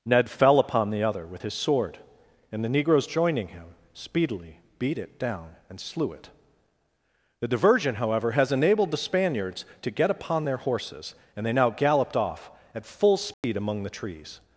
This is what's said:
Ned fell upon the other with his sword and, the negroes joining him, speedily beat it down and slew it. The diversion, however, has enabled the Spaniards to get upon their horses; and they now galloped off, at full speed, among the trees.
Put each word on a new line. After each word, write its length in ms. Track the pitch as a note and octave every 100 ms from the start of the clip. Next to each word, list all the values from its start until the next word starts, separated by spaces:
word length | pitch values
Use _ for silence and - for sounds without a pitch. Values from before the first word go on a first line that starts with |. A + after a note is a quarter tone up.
Ned 260 | A#2 B2 A#2+
fell 260 | - C3 C#3+
upon 320 | - A#2+ G#2
the 140 | G#2+
other 240 | A2 G2 E2+
with 160 | F2+
his 120 | G#2+
sword 460 | - - C#3 F2+ - - - _ _ _
and, 120 | A2
the 60 | A2+
negroes 360 | C#3 D3 D3+
joining 440 | B2 D#3+ E3+ C#3+ F#2+
him, 160 | F2 E2+ - _
speedily 680 | - - E3 D#3+ G2+ E2 - _ _
beat 180 | B2+ C#3+
it 220 | F2+ _
down 360 | B2 F#2+ D#2+ E2 _
and 100 | F#2+
slew 340 | - E3 C3
it. 160 | D2+ - _ _ _ _ _ _ _ _ _ _ _
The 80 | A#2
diversion, 460 | A#2+ F#3 A#3+ D3+
however, 360 | G#2+ A2+ A2 A2+
has 200 | A#2+ C3
enabled 400 | C3 D#3+ G#3 F#3
the 60 | D3+
Spaniards 680 | - F#3 F#3+ B2 F#2+ F2+ - -
to 100 | B2
get 200 | G#2 D#3
upon 340 | - - D#3+
their 140 | D3+ B2+
horses; 580 | - A#2 - C#2 - - _ -
and 80 |
they 80 | A2+
now 180 | B2+ B2
galloped 460 | G#2 C#3+ D3 B2 B2+
off, 360 | G2 E2 - - - A2+
at 100 | -
full 320 | - G#3 G3
speed, 380 | - - A#2+ G2+
among 260 | G#2 G#2
the 80 | G2
trees. 500 | - G#2+ D#2+ D2+ - _